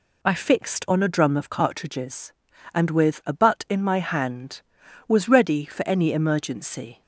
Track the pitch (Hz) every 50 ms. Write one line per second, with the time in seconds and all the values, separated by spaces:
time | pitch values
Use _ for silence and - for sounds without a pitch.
0 | _ _ _ _ _ 196 185 - - - 277 - - - - - - - 185 185
1 | 196 196 175 175 160 143 143 147 - - - - 156 139 - - - 147 - 135
2 | 127 131 - - - - _ _ _ _ _ _ - - - 170 170 160 156 160
3 | 156 156 151 - _ - 143 - 220 226 - _ - _ 196 196 196 196 185 190
4 | 165 - 170 151 131 127 123 123 127 139 - - _ _ _ _ _ - - -
5 | _ - 220 214 185 226 262 254 220 - 151 147 147 - - - - - 190 185
6 | 170 - - 156 156 156 151 151 - - 127 113 175 - - - 123 117 120 _
7 | _